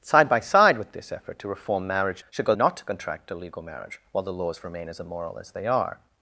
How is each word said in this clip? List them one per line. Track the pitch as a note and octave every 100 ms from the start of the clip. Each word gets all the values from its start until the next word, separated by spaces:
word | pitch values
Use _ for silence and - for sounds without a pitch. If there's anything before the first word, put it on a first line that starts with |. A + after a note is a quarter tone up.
Side | - D3+ C#3+
by | A#2+
side | - G3+ G#3 A#2
with | -
this | F2+ -
effort | - - -
to | G2+
reform | F#2+ - G2
marriage | F#2+ F#2+ G2 F2+ -
should | -
go | A2 G#2+
not | D3 F3+
to |
contract | - F#2 - D#2 -
a |
legal | F2 F2 E2
marriage | E2 C#2 G1+ - _
while | G2
the | F#2+
laws | F2+ F2 E2
remain | F2+ E2+ E2
as | E2
immoral | F2 E2+ E2 -
as | -
they | F2+
are. | G#2 B2+ F#2+ - _ _